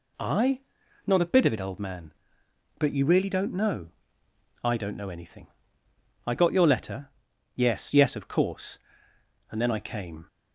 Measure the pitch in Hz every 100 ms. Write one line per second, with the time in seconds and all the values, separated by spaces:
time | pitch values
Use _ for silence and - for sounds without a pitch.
0 | _ - 107 160 262 262 _ _ _ _
1 | - 190 170 262 180 110 95 92 98 90
2 | 82 _ _ _ _ _ _ _ 147 139
3 | 139 180 190 185 196 180 214 113 82 _
4 | _ _ _ _ _ _ 120 120 101 104
5 | 101 87 85 - - _ _ _ _ _
6 | _ _ - 120 175 190 165 123 - 107
7 | 143 _ _ _ _ - 123 101 - 143
8 | 139 110 - - 104 80 - - _ _
9 | _ _ _ _ _ 110 120 110 - 110
10 | 90 80 82 _ _